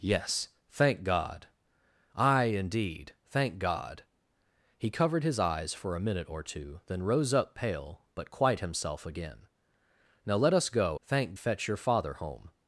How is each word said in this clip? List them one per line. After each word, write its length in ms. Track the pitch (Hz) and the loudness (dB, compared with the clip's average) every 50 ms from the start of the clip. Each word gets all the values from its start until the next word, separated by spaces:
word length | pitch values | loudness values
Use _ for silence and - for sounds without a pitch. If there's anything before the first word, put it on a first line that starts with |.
"Yes, 460 | - 95 101 85 - - - - - - _ _ _ | 2 2 0 0 0 -2 -4 -4 -6 -8 _ _ _
thank 360 | _ - - 143 143 117 - 95 | _ 2 4 4 4 4 0 0
God!" 420 | 95 90 85 80 78 80 82 - - _ _ _ _ _ _ _ _ _ _ _ _ _ | 0 0 0 0 -2 -8 -12 -16 -20 _ _ _ _ _ _ _ _ _ _ _ _ _
"Ay, 300 | - 120 139 135 131 123 | 2 4 4 6 4 4
indeed; 680 | 117 107 98 95 90 90 113 107 90 78 73 71 - - _ _ | 4 2 0 0 0 0 0 -2 -2 -4 -8 -14 -18 -20 _ _
thank 360 | _ - 139 139 127 - 98 | _ 0 0 0 0 -2 -2
God!" 440 | 95 90 85 - 64 60 - - - _ _ _ _ _ _ _ _ _ _ _ _ _ _ _ | -2 0 0 -2 -4 -10 -12 -16 -18 _ _ _ _ _ _ _ _ _ _ _ _ _ _ _
He 100 | - 113 | -4 -4
covered 340 | - - 165 160 165 165 147 | 2 2 2 2 2 2 2
his 140 | 165 135 | 0 2
eyes 380 | 107 92 85 80 80 80 82 - | 2 2 2 2 0 -4 -6 -6
for 200 | - - 98 85 | -6 -4 -4 -2
a 120 | 85 98 | 0 0
minute 200 | 113 101 90 80 | 0 0 -2 -4
or 140 | 76 80 78 | -4 -8 -8
two, 400 | 78 - - - 73 71 71 - _ | -8 -8 -8 -8 -8 -10 -12 -14 _
then 160 | - 95 90 92 | -6 -4 -2 0
rose 320 | 101 120 151 151 123 135 | 2 2 2 2 2 2
up 180 | 131 - - _ | 2 0 0 _
pale, 520 | - 127 113 90 73 71 73 90 - _ _ _ | -4 -2 -2 -2 -4 -6 -10 -14 -16 _ _ _
but 160 | - 82 - | -10 -10 -10
quite 300 | - - 135 131 117 90 | -2 2 2 2 2 2
himself 440 | 98 87 82 - - 80 76 - - | -2 -4 -4 -4 -4 -4 -6 -6 -8
again. 420 | 85 76 87 82 78 62 53 - _ _ _ _ _ _ _ _ _ _ _ _ _ _ _ _ | -8 -8 -6 -8 -8 -10 -14 -20 _ _ _ _ _ _ _ _ _ _ _ _ _ _ _ _
"Now 120 | 107 101 | 0 2
let 180 | 104 127 160 185 | 4 6 6 4
us 140 | 180 - - | 4 2 2
go 300 | - 117 98 85 76 - | 2 2 2 2 0 -4
thank 360 | _ - 139 139 131 82 95 | _ 0 0 0 0 -2 -6
fetch 320 | - - 120 107 - - - | -4 -2 -2 -2 0 -2 -4
your 80 | 104 | -4
father 380 | - - 127 120 110 82 73 69 | 0 2 2 2 2 2 -2 -6
home." 380 | - 87 78 64 53 50 - _ _ _ | -6 -8 -8 -8 -10 -16 -20 _ _ _